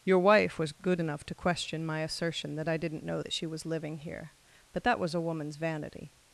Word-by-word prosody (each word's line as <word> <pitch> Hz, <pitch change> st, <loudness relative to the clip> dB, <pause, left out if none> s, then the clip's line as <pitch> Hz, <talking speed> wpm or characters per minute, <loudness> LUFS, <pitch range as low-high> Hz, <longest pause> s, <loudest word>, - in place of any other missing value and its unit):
Your 185 Hz, -1 st, +7 dB
wife 205 Hz, -1 st, +7 dB
was 160 Hz, -2 st, -1 dB
good 180 Hz, +3 st, 0 dB
enough 150 Hz, -3 st, -2 dB
to 175 Hz, -, -7 dB
question 160 Hz, -2 st, -1 dB
my 155 Hz, 0 st, -2 dB
assertion 155 Hz, -2 st, -2 dB
that 155 Hz, +2 st, -5 dB
I 160 Hz, 0 st, +2 dB
didn't 160 Hz, -2 st, -5 dB
know 85 Hz, -1 st, -3 dB
that -, -, -7 dB
she 170 Hz, -, 0 dB
was 160 Hz, 0 st, -7 dB
living 160 Hz, -1 st, -4 dB
here, 155 Hz, 0 st, -11 dB, 0.4 s
but 180 Hz, -, -4 dB
that 245 Hz, -1 st, +5 dB
was 180 Hz, -1 st, -1 dB
a 170 Hz, -, +1 dB
woman's 160 Hz, -2 st, -4 dB
vanity. 160 Hz, 0 st, -5 dB
160 Hz, 225 wpm, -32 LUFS, 155-175 Hz, 0.4 s, Your